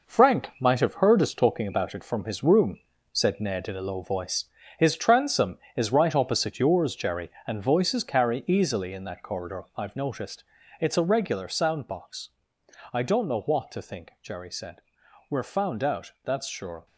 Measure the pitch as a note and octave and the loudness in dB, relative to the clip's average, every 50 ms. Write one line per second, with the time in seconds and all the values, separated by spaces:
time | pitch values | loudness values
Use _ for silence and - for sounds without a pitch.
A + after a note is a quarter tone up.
0 | _ _ - - A#3+ C#4 A#3 C#3 - - _ _ B2+ B2 C3 B2 B2+ G#2 - - | _ _ 6 6 6 8 6 2 -2 -8 _ _ 2 2 4 4 2 0 2 2
1 | F#3+ G3+ A#3 G3+ D#3+ - - - B2+ A2+ - - A2 G2 F2 G2+ F#2 F2 - G2 | 6 6 6 6 4 0 2 2 2 2 2 0 -6 -2 0 -2 -2 -2 -6 -12
2 | - - A#2+ A2 F2+ A2+ G2+ - - D3+ F#3+ A3 - G#2 - - _ _ _ _ | -6 -4 -6 -4 -4 -6 -6 0 4 6 6 6 6 2 -2 -8 _ _ _ _
3 | _ _ _ - - G#2+ F#2+ - G#2+ G2+ F#2+ F#2 F2+ - G2 F#2+ F#2+ F#2+ F#2+ F#2+ | _ _ _ 0 0 0 0 0 -4 -2 -2 -4 -4 -6 -6 -6 -6 -4 -6 -6
4 | F2 - G2 F#2 F2+ - - - - _ _ _ - - - _ D#3+ D#3+ - - | -4 -4 -4 -4 -4 -6 -8 -8 -8 _ _ _ -20 -20 -2 _ 2 2 2 2
5 | - - A#3 B3+ C#4+ C#4 - - A2 F2+ F2 _ _ - _ - A#2 G2+ A#2 C#3+ | 4 4 4 4 4 0 0 0 0 0 -2 _ _ -10 _ -4 -2 2 4 2
6 | E3 E3 C#3+ C#3+ B2+ - A#2 - - G#2+ - - C3 D3 F3+ F3+ E3 C3 - - | 2 4 2 0 0 2 0 -2 -2 -4 -2 0 2 2 4 2 2 -2 -4 -4
7 | - F#2+ F2 F2 E2+ E2 _ - - - A2+ G#2 F#2+ B2 D3 F3+ F#3+ - - A#3+ | -4 -4 -4 -4 -6 -10 _ -12 -8 -6 -6 -2 0 2 2 2 2 0 -2 -4
8 | - - - C3 B2 A#2 A#2 C3 - - F3+ G3+ F#3+ C#3 B2 G2+ F#2 F2+ F#2 F#2+ | -6 0 2 2 2 2 0 -2 0 0 2 2 2 2 0 -2 -4 -4 -8 -8
9 | F#2+ F#2 F2+ - - - G#2 F#2 F2 F2 F#2+ F2+ E2+ _ _ - G#2+ G2 - C3 | -8 -10 -10 -12 -8 -6 -6 -6 -4 -6 -8 -10 -10 _ _ -8 -8 -8 -6 -6
10 | C#3 C#3 A2+ - G#2 - - - _ _ _ _ _ _ - _ E3 D#3 - F3+ | -6 -6 -6 -6 -10 -10 -10 -18 _ _ _ _ _ _ -8 _ -4 0 0 0
11 | E3 F3 G#3+ A#3 G3+ - A2+ F#2+ F#2 F2+ - - E3+ D#3+ D#3+ D3+ B2 - F#2 E2+ | 2 2 2 0 2 -2 -4 -4 -4 -6 -4 -2 -2 0 -2 -4 -6 -8 -10 -10
12 | - _ - - - - _ _ _ _ _ _ _ _ - - - - - B2 | -10 _ -16 -16 -16 -16 _ _ _ _ _ _ _ _ -20 -20 -18 -6 -4 -4
13 | B2+ B2 G3 B3 A#3 D#3+ B2 G#2+ - - D#3 C#3 - - - - - - - F2+ | 0 0 0 0 0 0 -2 -2 0 0 -2 -2 -2 -6 -12 -12 -10 -10 -14 -14
14 | E2+ - _ _ _ - G#2 F2+ F2+ F2+ - - G#2 F2 E2+ _ _ _ _ _ | -14 -18 _ _ _ -12 -10 -10 -10 -12 -12 -12 -12 -12 -16 _ _ _ _ _
15 | _ _ _ - _ _ C#3+ C3+ A#2 - - F#3+ G3+ F#3 C3 G#2 C3+ C#3+ G#2+ - | _ _ _ -20 _ _ -4 -4 -4 -2 -2 -2 -2 -2 -2 -2 -2 -2 -2 -4
16 | - - _ _ _ C3 C3 C3 - - - - G#2 F2 E2+ E2 _ _ _ | -8 -16 _ _ _ -6 -6 -4 -6 -10 -10 -10 -10 -10 -10 -12 _ _ _